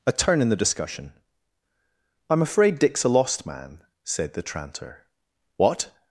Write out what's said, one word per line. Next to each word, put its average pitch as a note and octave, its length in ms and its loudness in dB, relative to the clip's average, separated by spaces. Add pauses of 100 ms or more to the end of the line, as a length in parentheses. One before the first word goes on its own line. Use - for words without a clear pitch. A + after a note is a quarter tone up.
A B2+ 40 2
TURN E3 300 2
IN A#2 80 2
THE A2 60 4
DISCUSSION D2+ 580 -6 (1120)
"I'm D#3+ 140 2
afraid F#3+ 380 2
Dick's - 240 2
a C3 60 2
lost B2+ 360 2
man," C#2 380 -14 (200)
said - 300 -6
the F2 80 -6
tranter. C#2 640 -12 (520)
"What? - 340 2 (180)